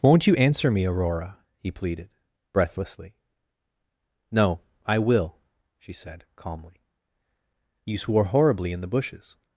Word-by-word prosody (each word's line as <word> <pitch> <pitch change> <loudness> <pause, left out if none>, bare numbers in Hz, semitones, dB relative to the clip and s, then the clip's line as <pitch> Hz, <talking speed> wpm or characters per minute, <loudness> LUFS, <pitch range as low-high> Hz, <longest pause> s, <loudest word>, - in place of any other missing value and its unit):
"Won't 155 +5 +7
you 195 - +7
answer 145 +1 +3
me, 95 -4 +1
Aurora?" 90 +1 -3 0.2
he 95 - -7
pleaded, 90 0 -8 0.4
breathlessly. - - -3 1.2
"No, 100 -6 +2 0.3
I 105 +1 +1
will," 110 -8 +1 0.4
she - - -16
said, - - -17
calmly. 80 +2 -13 1.0
"You 105 -1 -5
swore 110 0 +1
horribly 100 - +2
in 90 +1 -7
the 90 - -8
bushes." 130 +6 -5
95 Hz, 125 wpm, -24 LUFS, 90-125 Hz, 1.2 s, Won't